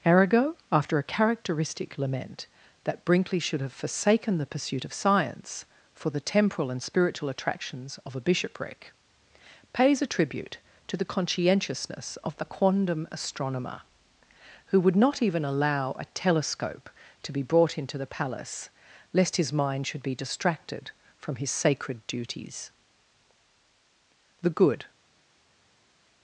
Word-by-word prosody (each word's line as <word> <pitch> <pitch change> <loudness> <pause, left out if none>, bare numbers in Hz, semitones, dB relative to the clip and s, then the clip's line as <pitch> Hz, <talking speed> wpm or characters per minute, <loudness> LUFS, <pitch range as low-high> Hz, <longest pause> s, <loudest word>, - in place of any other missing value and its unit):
Arago, 195 - +6 0.2
after 155 0 +3
a 145 - +1
characteristic 215 -5 0
lament 135 -2 -5 0.4
that - - -4
Brinkley 180 +2 +4
should 155 -3 -1
have 135 -2 -5
forsaken 210 - +2
the 145 - -3
pursuit 135 -2 -5
of - - -10
science 195 -3 +1 0.3
for 160 - -3
the 145 -1 -4
temporal 195 -6 +2
and 125 0 -5
spiritual 175 -1 +1
attractions 135 0 -6
of 135 - -12
a 130 - -5
bishopric, 180 +8 -2 0.8
pays 270 +2 +5
a 290 - +1
tribute - - -2 0.3
to - - -5
the 195 +1 -1
conscientiousness 185 +1 0
of - - -6
the - - -5
quondam 190 -5 +1
astronomer, 135 -4 -5 0.9
who 195 - +5
would 190 0 +5
not 265 +7 +5
even 175 -8 +2
allow 140 -1 0
a - - -6
telescope 165 -5 0 0.3
to - - -7
be 140 -1 -2
brought 165 +5 +4
into 140 -2 -6
the 135 - -5
palace - - -6 0.4
lest 185 +1 +4
his 160 -7 +1
mind 140 -2 -1
should 150 -2 -5
be 130 -1 -3
distracted 145 +6 -3 0.3
from 150 - -6
his 140 -2 -2
sacred 130 - 0
duties. 120 -1 -7 1.7
The - - +3
good - - +4
160 Hz, 135 wpm, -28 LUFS, 135-190 Hz, 1.7 s, Arago